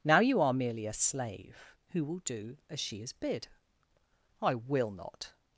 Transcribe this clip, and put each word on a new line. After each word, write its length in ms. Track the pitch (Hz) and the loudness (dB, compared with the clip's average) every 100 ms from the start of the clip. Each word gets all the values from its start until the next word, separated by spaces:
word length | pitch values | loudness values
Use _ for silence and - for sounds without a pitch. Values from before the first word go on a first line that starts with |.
'Now 160 | 151 160 | 8 6
you 220 | 247 247 | 6 4
are 120 | 143 | 4
merely 340 | 131 123 113 107 | 2 -2 -2 -6
a 100 | 107 | 0
slave 760 | - 135 120 95 - - - - _ | 0 0 -6 -8 -16 -20 -20 -20 _
who 160 | 180 | -4
will 160 | 143 180 | -2 -4
do 360 | - 117 107 143 _ | -6 -6 -8 -14 _
as 100 | 156 | -8
she 220 | - 107 | -8 -8
is 100 | 117 | -10
bid.' 380 | - 294 151 - - _ _ _ _ _ _ _ _ | -6 -4 -4 -8 -20 _ _ _ _ _ _ _ _
'I 140 | 202 | 0
will 360 | 123 120 139 110 | 0 0 0 0
not!' 420 | 95 82 - - _ _ | -4 -12 -12 -16 _ _